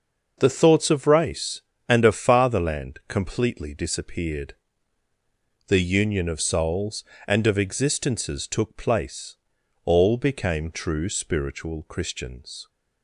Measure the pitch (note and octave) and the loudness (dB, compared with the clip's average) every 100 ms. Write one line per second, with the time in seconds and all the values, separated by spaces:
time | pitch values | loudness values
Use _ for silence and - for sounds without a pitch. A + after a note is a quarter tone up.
0 | _ _ _ _ C3+ - E3 D#3 - D3 | _ _ _ _ 0 6 6 6 4 0
1 | - D#3 D#3+ - - - _ _ - A#2 | 4 4 2 -6 -10 -10 _ _ 2 6
2 | A2+ - - B2 B2+ A2 E2 D2+ C2 - | 6 4 4 4 4 2 0 -4 -8 -14
3 | _ G#2 F#2+ - B2 - D2 C#2+ E2 - | _ -4 -2 -2 -2 -2 -10 -6 -6 -6
4 | - - E2 D2+ C#2 - _ _ _ _ | -6 -6 -4 -6 -10 -16 _ _ _ _
5 | _ _ _ _ _ _ - G2 F2+ G2 | _ _ _ _ _ _ 0 0 2 0
6 | G#2+ G2 F2 D#2+ - F2 D#2+ F2+ G#2 - | 2 0 -2 -4 -2 0 0 -2 -6 -10
7 | _ - - G#2 A2 G2+ F#2+ - C3+ - | _ -18 -2 2 2 2 -2 -2 -2 -2
8 | D3 A2 - C#2+ - - G#2+ - - A2+ | -4 -4 -6 -8 -6 -4 -4 -4 -2 -2
9 | C2 - - - _ _ _ _ - E2+ | -2 -12 -16 -20 _ _ _ _ 2 4
10 | F#2+ A#2+ C#3+ C3+ F#2+ D#2 D#2+ - - D#2 | 4 2 -2 -2 -4 -2 -6 -8 -4 -4
11 | D#2+ - - E2 C#2 - E2 D#2+ - - | -4 -6 -4 -4 -4 -8 -10 -10 -10 -8
12 | E2+ - B1+ C2 - - - _ _ _ | -8 -8 -12 -12 -16 -20 -20 _ _ _